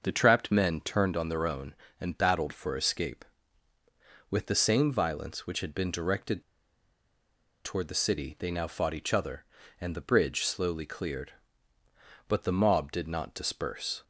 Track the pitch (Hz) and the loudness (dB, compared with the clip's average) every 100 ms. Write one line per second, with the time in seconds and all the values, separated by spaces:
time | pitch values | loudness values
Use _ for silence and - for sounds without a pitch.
0 | - - 117 120 - 104 92 80 - 104 | -2 6 6 6 6 4 4 0 -2 2
1 | 95 87 80 80 80 69 69 - - _ | 2 0 -2 0 -2 -2 -8 -12 -20 _
2 | 90 85 90 90 76 - - 67 - - | -6 0 2 2 -2 -4 -6 -2 -4 -2
3 | 80 - - _ _ _ _ _ _ _ | -6 -6 -20 _ _ _ _ _ _ _
4 | - - _ 95 - 104 - 113 147 117 | -20 -20 _ -4 0 0 4 4 4 2
5 | 82 73 73 - - 78 87 76 92 85 | 0 -2 -8 -10 -8 -6 -4 -2 -2 -2
6 | 85 98 - 98 _ _ _ _ _ _ | 0 -2 -2 -6 _ _ _ _ _ _
7 | _ _ _ _ _ _ - 95 80 - | _ _ _ _ _ _ -6 -4 -2 -2
8 | - 78 67 - 90 87 85 - 82 78 | 0 -2 -4 -6 -4 -4 -4 -2 -2 -2
9 | - 104 73 67 _ - - _ 90 80 | 0 0 -2 -10 _ -20 -20 _ -6 -6
10 | - 120 73 - - - 90 82 78 - | 4 4 4 -2 -4 -2 -2 -2 -8 -6
11 | 87 67 - - _ _ _ _ _ _ | -6 -4 -10 -16 _ _ _ _ _ _
12 | - - _ 104 - 92 104 87 73 87 | -20 -20 _ -2 0 4 4 4 2 -6
13 | 80 82 - - - - 65 - - - | -4 -4 -6 -6 -8 -4 -6 -6 -8 -8